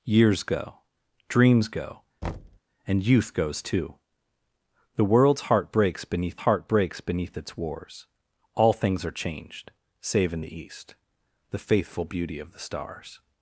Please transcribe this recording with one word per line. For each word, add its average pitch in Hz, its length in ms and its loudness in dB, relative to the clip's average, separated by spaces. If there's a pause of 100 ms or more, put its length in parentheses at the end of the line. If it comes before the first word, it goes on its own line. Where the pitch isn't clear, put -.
Years 107 380 6
go, - 360 -6 (500)
dreams 120 400 4
go, - 340 -12 (880)
and 98 180 0
youth 117 300 2
goes 78 260 -4
too, 82 340 -4 (1000)
The 110 80 2
world's 123 380 4
heart 98 300 0
breaks 101 340 0
beneath - 360 -4
heart - 300 0
breaks 101 340 0
beneath 87 360 -6
its - 180 -12
wars, - 520 -10 (480)
All 110 180 4
things 95 320 -2
are 82 60 -4
changed, - 600 -12 (300)
save 92 320 0
in 82 80 -4
the 80 180 -10
east - 380 -18 (560)
The 101 80 -6
faithful 90 460 -2
beauty 82 340 -6
of 78 140 -14
the - 80 -20
stars. - 640 -12 (180)